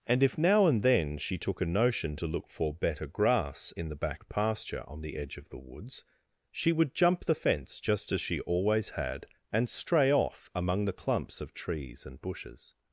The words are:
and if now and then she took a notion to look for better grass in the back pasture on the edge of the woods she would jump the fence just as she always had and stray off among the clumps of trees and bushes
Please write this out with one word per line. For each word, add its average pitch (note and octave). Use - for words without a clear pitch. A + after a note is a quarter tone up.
and B2+
if C3
now G3
and B2+
then F2
she F2+
took -
a F2+
notion F2
to E2
look D#2+
for D#2
better D#2
grass G2
in E2
the D2+
back -
pasture G#2
on D2+
the D#2
edge C#2+
of D2
the C2
woods C2+
she -
would D#3
jump F3
the D#3+
fence D2+
just -
as F2+
she D#2+
always G2+
had C2+
and A#2
stray C#3+
off G#2+
among F#2
the G2
clumps -
of D2
trees C#2
and C2
bushes -